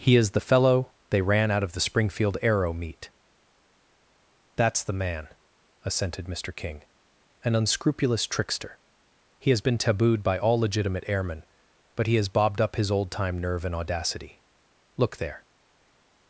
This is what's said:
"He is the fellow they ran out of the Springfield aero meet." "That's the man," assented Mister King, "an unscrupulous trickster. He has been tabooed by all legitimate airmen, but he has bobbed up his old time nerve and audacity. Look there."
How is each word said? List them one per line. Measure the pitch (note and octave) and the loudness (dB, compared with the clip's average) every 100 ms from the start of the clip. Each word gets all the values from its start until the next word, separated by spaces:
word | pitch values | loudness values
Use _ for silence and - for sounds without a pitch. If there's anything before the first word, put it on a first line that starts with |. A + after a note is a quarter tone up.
"He | B2+ | 6
is | B2 G#2+ | 6 6
the | - - | 0 4
fellow | C3 C3 B2+ C3 _ _ | 4 6 4 0 _ _
they | G2+ | 0
ran | F#2 G#2 A2 | 2 2 2
out | G2+ | 0
of | G2 | -2
the | F2+ | -4
Springfield | - A#2 G#2+ - G#2 G2 | -2 0 0 0 -2 0
aero | A#2 G#2 F2 | 0 2 0
meet." | E2 E2+ - - _ _ _ _ _ _ _ _ _ _ _ _ _ _ | -4 -8 -12 -20 _ _ _ _ _ _ _ _ _ _ _ _ _ _
"That's | - A2+ - | 0 0 0
the | - G2 | -4 -4
man," | F#2 D#2+ D#2 - _ _ _ _ | -4 -6 -10 -20 _ _ _ _
assented | F#2+ - F#2+ - F2 | -6 -4 -4 -6 -8
Mister | F2+ - | -8 -8
King, | - F2 D2+ _ _ _ _ _ _ | -10 -10 -10 _ _ _ _ _ _
"an | A#2+ | -2
unscrupulous | A2+ G#2+ - D3+ C#3+ C3 A2+ | 0 0 0 -2 0 0 0
trickster. | - - - - - - _ _ _ _ _ _ | -2 -4 -4 -6 -8 -16 _ _ _ _ _ _
He | C#3 | 0
has | A#2 | 2
been | B2 A#2 | 0 0
tabooed | - G2 A#2 A2 | 0 2 2 2
by | G2 F#2 | 0 0
all | G#2+ A#2 | 0 2
legitimate | A2+ G#2 G2+ F#2 | 0 0 -2 -4
airmen, | - G2+ F#2 D#2+ - _ _ _ _ - | -2 -2 -2 -8 -14 _ _ _ _ -4
but | A2 | 0
he | |
has | A2+ G2+ | 2 2
bobbed | G#2+ G#2+ G2+ | 2 2 2
up | A2 - | -2 0
his | G2+ | 0
old | G2+ G2 | 0 -2
time | - F#2 F2+ | -4 -4 -2
nerve | F2+ F2+ | -2 -2
and | F2 | -4
audacity. | E2+ E2+ E2+ - E2 - - _ _ _ _ _ - | -4 -4 -4 -6 -8 -14 -20 _ _ _ _ _ -2
Look | B2 - | -2 -2
there." | D2 - _ _ _ _ _ _ _ _ | -8 -8 _ _ _ _ _ _ _ _